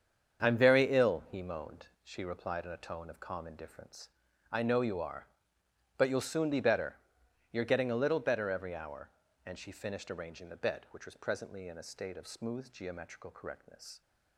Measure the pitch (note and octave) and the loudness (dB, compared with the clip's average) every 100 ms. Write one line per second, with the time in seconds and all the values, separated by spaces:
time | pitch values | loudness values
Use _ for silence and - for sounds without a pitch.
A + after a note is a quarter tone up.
0 | _ _ _ _ A#2 A2+ B2+ C3 C3 C3+ | _ _ _ _ 4 8 10 10 8 6
1 | A#2 E2 - F#2+ F2+ D#2+ D2+ D#2 - _ | 6 4 -6 -10 -6 -8 -8 -14 -20 _
2 | - - F2+ F2 - F2 E2+ E2 - E2+ | -14 -8 -6 -6 -4 -4 -6 -10 -8 -10
3 | E2 D2+ - F2+ E2 D#2 D#2+ - - - | -10 -14 -8 -8 -8 -12 -14 -14 -18 -18
4 | - _ _ _ _ A2+ A#2 A#2+ B2 F2+ | -20 _ _ _ _ -2 2 4 2 -2
5 | D#2 C#2 - _ _ _ _ _ _ - | -4 -8 -16 _ _ _ _ _ _ 2
6 | C3+ C3 - D#3+ D#3 C#3+ A#2 G2+ D#2 - | 2 2 0 0 2 4 4 4 0 -6
7 | _ _ _ _ _ A#2 A#2+ B2+ B2+ A#2 | _ _ _ _ _ -4 2 2 4 2
8 | C#3+ D#3+ C3 A2+ G#2 F#2 F#2 E2+ D#2 C2+ | 2 2 2 0 0 -2 -4 -8 -8 -10
9 | D2 _ _ _ - F2+ - - G#2+ G2 | -16 _ _ _ -12 -12 -12 -8 -6 -6
10 | - F2 E2 D#2+ F2 E2+ A#2 - - - | -6 -8 -8 -12 -14 -2 -2 -2 -12 -16
11 | - - - G#2 G#2+ G2 F#2 E2 - - | -16 -8 -4 -4 -4 -10 -10 -12 -14 -8
12 | G2 F2 - - A2+ A#2+ C3 - F#2 F2 | -8 -8 -14 -8 -6 -6 -10 -10 -10 -8
13 | E2 - F2 - D#2+ C#2 - - - - | -12 -14 -16 -12 -12 -12 -16 -20 -18 -20
14 | _ _ _ | _ _ _